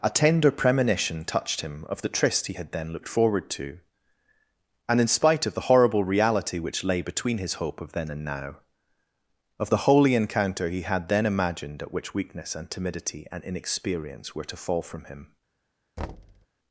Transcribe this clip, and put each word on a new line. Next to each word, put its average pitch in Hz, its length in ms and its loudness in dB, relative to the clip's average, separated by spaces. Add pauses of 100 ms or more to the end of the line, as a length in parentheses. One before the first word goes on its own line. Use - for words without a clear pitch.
A 110 60 2
tender 156 400 4
premonition 120 760 2
touched - 360 -2
him 76 260 -10
of - 140 -6
the - 80 -4
tryst - 380 0
he 95 80 -8
had 82 180 -10
then 82 220 -6
looked - 140 -10
forward 110 420 2
to 69 300 -8 (1080)
and, 117 100 4
in 117 100 4
spite 156 380 4
of 101 80 -2
the - 140 -6
horrible 113 380 6
reality 98 520 2
which 80 280 -6
lay 92 160 2
between 117 360 -4
his 92 160 -6
hope 80 280 -6
of 82 100 -10
then 80 180 -6
and 73 140 -8
now, 71 380 -8 (1000)
of 107 80 -2
the 107 160 2
holy 139 320 8
encounter 98 540 0
he 90 120 -2
had 87 280 -4
then 104 160 2
imagined 85 560 -2
at 69 100 -10
which - 220 -6
weakness 87 420 -6
and 82 140 -12
timidity 85 600 -6
and 87 140 -10
inexperience 85 920 -6
were 76 120 -8
to - 100 -12
fall 85 260 -2
from - 220 -14
him. 71 320 -16 (1400)